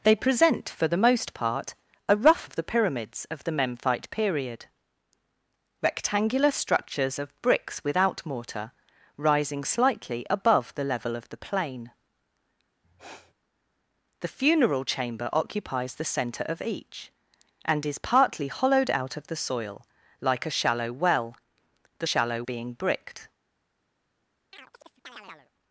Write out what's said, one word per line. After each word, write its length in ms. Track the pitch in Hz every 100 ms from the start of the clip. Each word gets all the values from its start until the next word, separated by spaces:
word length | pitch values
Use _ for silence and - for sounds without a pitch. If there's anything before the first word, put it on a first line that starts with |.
They 120 | 220
present 540 | 214 254 240 320 240 -
for 180 | - 160
the 100 | 175
most 360 | 233 247 -
part 420 | - 117 123 - - _ _ -
a 80 | 208
rough 320 | 254 339
of 100 | -
the 80 | -
pyramids 640 | - 233 208 131 113 - -
of 140 | 160
the 60 | -
Memphite 580 | 156 127 120 131 120 -
period 560 | - 214 156 127 117 - _ _ _ _ _ _ _ _ _ _ _
rectangular 680 | - - - 202 220 254 285
structures 680 | - - 175 - - 135 135
of 200 | 143 _
bricks 420 | 247 - - -
without 400 | 143 170 190 -
mortar 460 | 156 127 117 107 110 _ _ _ _ -
rising 440 | 151 147 147 143
slightly 600 | 143 - 254 226 - 120 -
above 420 | 196 233 170 117
the 100 | -
level 300 | 139 123 139
of 140 | 117 -
the 80 | -
plain. 540 | - 196 156 127 113 _ _ _ _ _ _ _ _ _ _ _ - - _ _ _ _ _ _ _ _ _ _
The 60 | -
funeral 560 | - 277 320 226 135
chamber 460 | 131 - 123 113 120
occupies 640 | 156 - - - 127 127
the 100 | -
centre 400 | 127 - 120 - -
of 140 | 165
each, 480 | - 160 - - - _ _ _ _ _
and 220 | - 151
is 140 | 147 139
partly 480 | - 247 269 - 139
hollowed 420 | - 262 269 269
out 280 | 135 131 -
of 100 | -
the 80 |
soil, 500 | 160 - 127 104 101 _ _ _ _
like 280 | 135 127 156
a 100 | -
shallow 340 | 147 120 117
well, 460 | 127 175 143 117 - _ _ _ _ _ _
the 80 | 165
shallow 340 | 139 120 117
being 320 | 120 120 120
bricked. 560 | 120 185 - - - - _ _ _ _ _ _ _ _ _ _ _ _ 381 262 - - _ 269 233 196 160 123 _ _